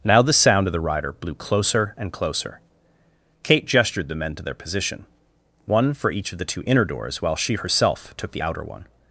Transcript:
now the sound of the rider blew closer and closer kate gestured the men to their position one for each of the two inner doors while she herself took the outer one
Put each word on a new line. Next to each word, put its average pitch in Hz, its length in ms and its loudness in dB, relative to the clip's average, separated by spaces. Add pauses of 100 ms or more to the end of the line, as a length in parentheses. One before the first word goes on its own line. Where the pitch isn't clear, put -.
now 107 180 6
the 143 120 2
sound 98 340 4
of 85 60 -2
the 85 60 0
rider 76 320 -2
blew 82 240 -8
closer 104 600 0
and 101 160 -8
closer - 480 -6 (840)
kate - 240 4
gestured 110 400 2
the 78 80 -6
men 78 200 -4
to 82 80 -12
their 76 120 -6
position 95 500 -6 (600)
one 123 280 2
for 113 180 -2
each 98 200 -6
of 87 80 -14
the 90 60 -4
two - 200 -8
inner 123 200 4
doors 64 360 -8
while 80 140 0
she - 200 -2
herself - 600 0
took - 160 -10
the 71 120 -6
outer 78 220 -4
one 52 220 -14 (260)